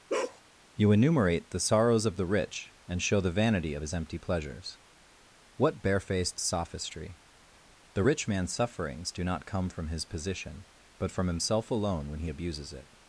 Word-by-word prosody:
You 105 0 +8
enumerate 105 - +5
the 90 - -4
sorrows 110 +4 +5
of 110 - -1
the 95 - 0
rich, 105 +4 -1 0.2
and 90 0 -3
show 105 - +4
the 95 -2 0
vanity 100 -7 +2
of 75 - -7
his 75 +2 -6
empty 85 -1 -5
pleasures; 85 -5 -5 0.8
what - - +2
barefaced 95 -2 0
sophistry! 85 -2 -3 0.8
The - - +1
rich - - +3
man's 95 -4 -1
sufferings 90 -8 -3
do 90 - -6
not 90 -1 -2
come 95 -1 -3
from 85 -3 -8
his 80 0 -4
position, 90 +2 -7 0.3
but - - -3
from 95 - -1
himself 110 +7 0
alone 100 - -1
when 75 +1 -8
he 85 -1 -4
abuses 75 -1 -7
it. 70 0 -15
90 Hz, 165 wpm, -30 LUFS, 85-105 Hz, 0.8 s, You